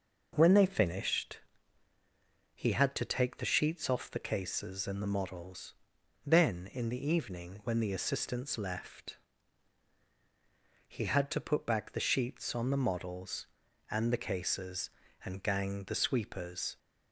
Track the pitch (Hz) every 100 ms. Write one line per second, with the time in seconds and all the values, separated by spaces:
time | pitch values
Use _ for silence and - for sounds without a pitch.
0 | _ _ _ - 170 202 190 - 90 92
1 | - - - - - _ _ _ _ _
2 | _ _ _ _ _ _ 120 98 139 -
3 | 117 - 127 - - - 151 170 - 123
4 | - - - 104 92 - 95 95 101 98
5 | 101 101 92 90 87 95 - - _ _
6 | _ _ - 160 147 87 92 127 117 123
7 | 139 170 - 87 87 104 - 113 107 95
8 | - - - 123 135 - 95 90 - -
9 | - - _ _ _ _ _ _ _ _
10 | _ _ _ _ _ _ _ _ _ -
11 | 101 123 143 139 - 147 - 110 - -
12 | - - 123 - - 120 123 139 120 90
13 | 92 90 92 - - _ _ _ _ 107
14 | 117 120 - 95 90 - 92 92 - _
15 | - _ - 95 - 98 98 98 98 -
16 | - 127 104 95 87 90 - - _ _
17 | _